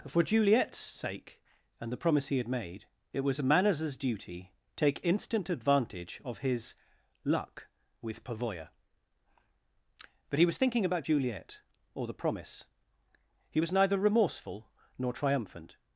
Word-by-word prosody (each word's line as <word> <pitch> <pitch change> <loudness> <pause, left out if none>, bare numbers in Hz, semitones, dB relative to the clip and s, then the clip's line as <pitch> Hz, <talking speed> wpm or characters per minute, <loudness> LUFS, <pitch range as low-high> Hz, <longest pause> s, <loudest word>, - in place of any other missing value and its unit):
For 170 - +3
Juliet's 220 +3 +4
sake, - - -6 0.4
and 115 0 -6
the 125 - -3
promise 150 -5 +2
he 140 - +1
had 125 -3 -2
made, 110 -6 -5 0.3
it 135 - -1
was 135 +1 0
Manners' 155 +1 +3
duty 95 -8 -5 0.2
take 145 -2 +2
instant 195 +1 0
advantage 135 - 0
of 120 -2 -6
his 125 -4 -2 0.5
"luck" - - -2 0.3
with 110 -1 -7
Pavoya. 110 -9 -5 1.6
But 145 - -1
he 170 - +9
was 170 - -1
thinking 240 -5 +2
about 180 -4 0
Juliet 135 -9 -1 0.4
or - - -4
the - - -6
promise. - - -5 0.9
He 155 - +1
was 165 +2 +2
neither 195 +1 +4
remorseful 205 - +1 0.3
nor 125 -1 -1
triumphant. 120 - -2
140 Hz, 135 wpm, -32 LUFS, 120-175 Hz, 1.6 s, he